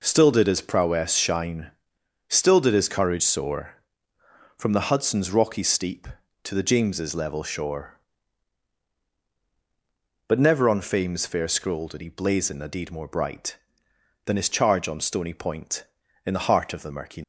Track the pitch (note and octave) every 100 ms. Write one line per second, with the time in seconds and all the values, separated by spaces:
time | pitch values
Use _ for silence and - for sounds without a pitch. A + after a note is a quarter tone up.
0 | - - D3+ A#2 G2 F#2 - G2+ E2+ E2+
1 | D#2+ - - E2+ E2+ E2 D#2 _ _ _
2 | _ _ _ - F#3 F#3 C3+ G#2 - -
3 | F#2 F2 - - C#2 D2 - - _ _
4 | _ _ _ _ _ _ A2+ G#2 - C#3
5 | - G#2+ F2+ G#2 A2 - - - F2+ -
6 | - - _ _ - G2 F#2+ A#2+ G#2+ F2
7 | D#2+ D#2+ D#2 D2+ D#2 - D2 C#2+ - _
8 | _ _ _ _ _ _ _ _ _ _
9 | _ _ _ _ _ _ _ _ _ _
10 | _ _ _ A2+ D3 D3+ A#2+ G2+ F2+ G2+
11 | F2+ F2 - F2 E2 - G2 E2 D#2+ D#2
12 | E2 - F#2+ G2 E2 C#2+ D2 F#2 E2 D#2+
13 | D2+ E2+ D2 - - - _ _ _ _
14 | _ _ - G2+ - - A#2 F#2+ E2 D#2
15 | - G2+ E2+ E2 F#2 D#2 D2+ - - _
16 | _ _ - F#2+ - F#2+ - D#2 D2+ C#2+
17 | C#2 -